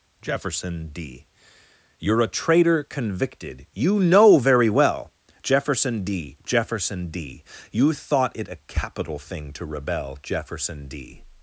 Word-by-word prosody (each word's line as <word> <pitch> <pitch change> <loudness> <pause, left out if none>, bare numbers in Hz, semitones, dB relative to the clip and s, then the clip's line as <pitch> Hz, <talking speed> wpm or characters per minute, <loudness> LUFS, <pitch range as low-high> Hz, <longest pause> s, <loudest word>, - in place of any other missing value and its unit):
JEFFERSON 85 -3 -5
D. 75 -5 -13 0.7
You're 110 +3 +2
a 115 - +2
traitor 165 +1 +3
convicted, 95 - -6
you 175 - +1
know 195 +4 +8
very 125 -4 +4
well! - - +2 0.3
Jefferson 135 -5 +1
D, 90 -8 -6
Jefferson 90 -4 -2
D! 80 -6 -10 0.3
You 140 +8 +3
thought 135 -4 -1
it - - -7
a - - -11
capital 75 -2 -6
thing 75 -1 -11
to 85 +5 -9
rebel, 70 -2 -6
Jefferson 70 0 -6
D! 70 -1 -14
100 Hz, 125 wpm, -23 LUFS, -, 0.7 s, know